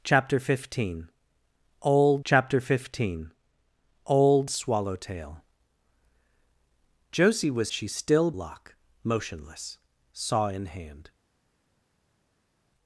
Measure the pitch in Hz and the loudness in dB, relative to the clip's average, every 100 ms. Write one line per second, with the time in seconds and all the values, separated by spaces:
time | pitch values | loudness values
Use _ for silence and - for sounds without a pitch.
0 | - 139 131 135 - 131 - - 101 82 | 4 2 2 -4 0 -4 -4 -6 -6 -6
1 | 82 _ _ _ _ _ _ _ 147 143 | -14 _ _ _ _ _ _ _ 2 4
2 | 143 143 - 139 127 135 - 131 - - | 6 4 4 4 4 -2 0 -2 -2 -6
3 | 107 82 80 _ _ _ _ _ _ _ | -4 -4 -12 _ _ _ _ _ _ _
4 | - 139 139 143 139 - - 107 98 92 | 0 4 6 4 2 -6 -2 -2 -2 -6
5 | - 90 76 78 _ _ _ _ _ _ | -8 -10 -12 -16 _ _ _ _ _ _
6 | _ _ _ _ _ _ _ _ _ _ | _ _ _ _ _ _ _ _ _ _
7 | _ - 185 226 160 120 107 - 104 - | _ 2 2 2 -2 -2 -4 -6 -8 -10
8 | - 151 170 95 85 - - _ _ _ | 2 2 2 -4 -12 -14 -20 _ _ _
9 | 113 113 - 80 73 78 - - _ _ | -2 -2 -4 -14 -16 -16 -16 -18 _ _
10 | _ - - 113 104 95 95 90 78 73 | _ -12 -2 -2 -2 -4 -10 -12 -16 -18
11 | - _ _ _ _ _ _ _ _ _ | -20 _ _ _ _ _ _ _ _ _
12 | _ _ _ _ _ _ _ _ | _ _ _ _ _ _ _ _